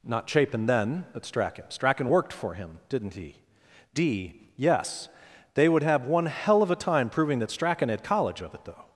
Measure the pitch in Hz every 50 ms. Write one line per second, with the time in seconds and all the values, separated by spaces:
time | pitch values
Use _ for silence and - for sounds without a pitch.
0 | - 123 120 113 - - - 151 143 - - 113 110 117 123 117 101 110 147 180
1 | 175 - - 117 - - - 123 101 92 - - - - - - - 131 135 -
2 | 135 120 156 185 - - - - - 98 82 95 95 80 80 85 _ _ 139 127
3 | 104 98 85 101 85 71 - _ _ _ _ _ _ _ - - - _ _ 143
4 | 175 156 110 98 92 85 - - - _ _ - 131 170 156 95 - - - -
5 | - - - - - - - - _ _ _ - 147 165 165 156 143 160 151 139
6 | 120 127 160 170 170 160 - - - - 214 208 214 175 175 170 - 190 165 147
7 | 123 113 - 156 156 147 143 120 110 - - - 160 170 170 - 151 120 110 104
8 | - - 208 214 151 95 87 - 90 80 - - - - 82 - - _ _